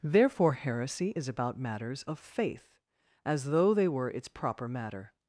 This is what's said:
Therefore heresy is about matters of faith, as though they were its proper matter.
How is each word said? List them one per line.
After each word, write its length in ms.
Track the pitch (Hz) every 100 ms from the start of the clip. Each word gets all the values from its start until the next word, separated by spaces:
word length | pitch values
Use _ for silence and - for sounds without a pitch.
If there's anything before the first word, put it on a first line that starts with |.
Therefore 500 | 156 185 262 - 165
heresy 600 | 127 139 117 131 - 180
is 160 | 170 131
about 300 | 120 123 123
matters 440 | 127 107 113 135
of 180 | - 151
faith, 600 | - - 185 127 _ _ _ _ _ _
as 200 | - 147
though 280 | 135 160 190
they 160 | 214 190
were 220 | 135 127
its 180 | - -
proper 400 | - 131 - 120
matter. 480 | 123 113 98 101 _